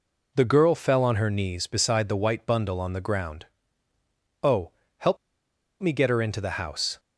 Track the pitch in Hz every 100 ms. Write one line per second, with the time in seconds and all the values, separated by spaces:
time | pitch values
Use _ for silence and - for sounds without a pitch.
0 | _ _ _ - 120 143 165 160 - 131
1 | 123 107 110 101 95 87 - 110 - 110
2 | 104 104 107 113 - 117 101 92 92 92
3 | 92 101 85 78 - _ _ _ _ _
4 | _ _ _ _ 147 113 82 _ _ _
5 | 170 196 _ _ _ _ _ _ 185 139
6 | 131 120 110 98 95 85 82 - - -
7 | _